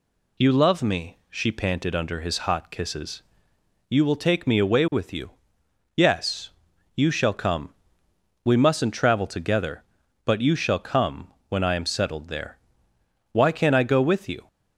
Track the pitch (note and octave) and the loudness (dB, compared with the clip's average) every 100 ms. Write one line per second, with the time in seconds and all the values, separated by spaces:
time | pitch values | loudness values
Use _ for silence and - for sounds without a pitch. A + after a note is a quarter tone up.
0 | _ _ _ _ C3 C3 D#3 F3+ A#2+ F#2 | _ _ _ _ 4 6 4 2 0 -2
1 | E2 _ _ - A#2 - F#2+ F2+ F2 E2+ | -6 _ _ -4 -4 -2 -2 -2 -2 -4
2 | E2 E2+ E2+ - - E2 - - - D#2 | -4 -6 -6 -4 -2 -4 -4 -10 -8 -8
3 | D#2+ - _ _ _ _ _ _ _ C3 | -12 -14 _ _ _ _ _ _ _ 0
4 | D3 D3 E3 F3 C3 A2 G2 B2 E3 B2+ | 0 0 0 0 2 2 4 2 2 -2
5 | - E2 B1+ _ _ _ _ _ _ - | -4 -10 -12 _ _ _ _ _ _ 2
6 | E3+ F2+ - - - _ _ _ _ - | 2 2 -6 -10 -14 _ _ _ _ -2
7 | D3+ - A#2 G2 G2+ E2 C#2+ _ _ _ | -2 2 -2 0 -2 -4 -6 _ _ _
8 | _ _ _ _ A#2+ A#2+ D3 D#3 A#2 - | _ _ _ _ 2 4 4 2 -4 0
9 | B2 A2 F#2 F#2 E2 G#2+ E2 - _ _ | 0 2 -2 -6 -2 -2 -2 -10 _ _
10 | _ _ - A2 B2+ E3 - F#2 - C3+ | _ _ -2 0 2 0 0 -2 0 0
11 | F#2 C#2 E2+ _ _ G2 F#2 F2 E2+ - | 0 -4 -18 _ _ -2 0 -2 -4 -4
12 | F#2+ D#2 D#2+ D#2 - - _ _ _ _ | -4 -4 -10 -10 -10 -16 _ _ _ _
13 | _ _ _ A2 C#3+ D#3+ D#3+ C3 A#2+ C3+ | _ _ _ 2 2 4 2 2 4 2
14 | C3 F#3+ - E2 - _ _ | 2 0 -4 -12 -12 _ _